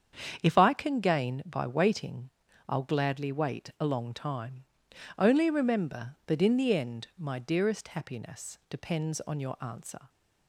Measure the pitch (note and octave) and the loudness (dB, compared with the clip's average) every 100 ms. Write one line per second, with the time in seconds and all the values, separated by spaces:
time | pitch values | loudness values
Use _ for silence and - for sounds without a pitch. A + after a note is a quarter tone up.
0 | _ - - - E3 F#3 F#3+ C#4+ D4+ C4+ | _ -14 -12 0 4 8 8 6 -2 0
1 | F#3+ D#3 B2 C3 F3 C#3 C3+ C#3 G3 - | 2 2 0 -4 -6 -4 -2 2 2 2
2 | - B2 B2+ _ _ _ - C3 C3 D3 | -6 -10 -14 _ _ _ -4 -4 0 0
3 | C#3 C#3 C#3+ C3+ D3 A#2 - _ D#3 C3 | 0 -2 -4 -2 -2 -4 -12 _ -2 -2
4 | A#2+ A#2+ D3+ C3 A2+ C3 - _ _ - | -4 -8 -6 -6 -8 -14 -20 _ _ -20
5 | - - G3+ C#4+ E4 D4+ A#3+ A3+ D#3+ A#2+ | -18 2 4 6 4 2 2 0 -2 -6
6 | A#2+ - - D3+ G3 B3+ C4 F#3 A#2+ A#2 | -10 -14 -2 4 4 4 4 2 0 -8
7 | - - D3 B2+ A#2+ E3+ G#3 G#3 - - | -12 -8 -6 -6 -2 0 0 -2 -8 -10
8 | - A#2+ - - - - _ C#3 - E3 | -8 -10 -10 -14 -14 -16 _ -12 -4 -2
9 | D#3 D#3 - D3+ C3 - B2+ A#2+ - - | -2 -4 -6 -6 -6 -6 -8 -10 -14 -16
10 | C3 _ _ _ | -18 _ _ _